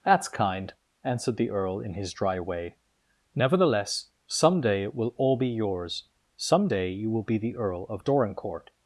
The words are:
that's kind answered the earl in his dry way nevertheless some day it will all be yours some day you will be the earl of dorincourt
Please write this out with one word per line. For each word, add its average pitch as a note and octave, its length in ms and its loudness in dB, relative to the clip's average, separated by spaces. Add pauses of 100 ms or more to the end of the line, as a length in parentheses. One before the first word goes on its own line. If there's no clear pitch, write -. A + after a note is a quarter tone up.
that's F#3+ 240 4
kind F#2+ 460 -2 (300)
answered B2 340 -2
the A2+ 120 0
earl G2 300 -2
in G#2 140 -8
his F#2 200 -6
dry F#2+ 260 -2
way F2 360 -6 (600)
nevertheless C3+ 720 2 (180)
some E3+ 340 4
day G2+ 220 2
it G#2 120 -6
will A#2+ 220 -2
all C3 200 2
be B2+ 120 0
yours G2 560 -4 (360)
some F#3+ 280 4
day F#2 240 0
you G#2 180 -4
will A2 140 0
be A2 160 0
the A#2+ 180 -4
earl F#2+ 320 -4
of G#2 140 -8
dorincourt G#2 680 -2 (160)